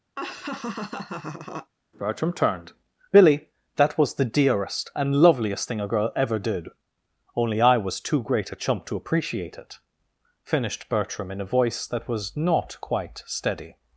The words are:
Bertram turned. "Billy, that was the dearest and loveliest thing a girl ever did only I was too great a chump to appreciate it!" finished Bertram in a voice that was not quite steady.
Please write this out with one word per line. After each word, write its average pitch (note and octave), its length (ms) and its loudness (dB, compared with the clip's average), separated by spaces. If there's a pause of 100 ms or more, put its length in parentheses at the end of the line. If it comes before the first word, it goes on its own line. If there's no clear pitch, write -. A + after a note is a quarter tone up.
(2000)
Bertram A2 360 -2
turned. F2+ 400 0 (380)
"Billy, D#3+ 380 8 (280)
that D3 220 2
was D3 160 2
the C#3 100 2
dearest A#2 720 0
and C#3 260 0
loveliest B2 480 4
thing A2+ 100 -4
a G#2 80 -2
girl G#2+ 300 0
ever A2+ 220 0
did G2 300 -4 (680)
only A2+ 240 0
I B2 160 6
was G2 240 -4
too C#3 220 0
great A2 280 -2
a - 40 -8
chump - 320 -4
to G#2+ 100 -4
appreciate G#2 600 -4
it!" - 180 -18 (680)
finished - 460 -4
Bertram G2+ 420 -2
in G2 100 -6
a G2 140 -4
voice B2 320 0
that - 220 -8
was G#2+ 260 -6
not D#3 460 -4
quite G2 460 -6
steady. E2 500 -8 (200)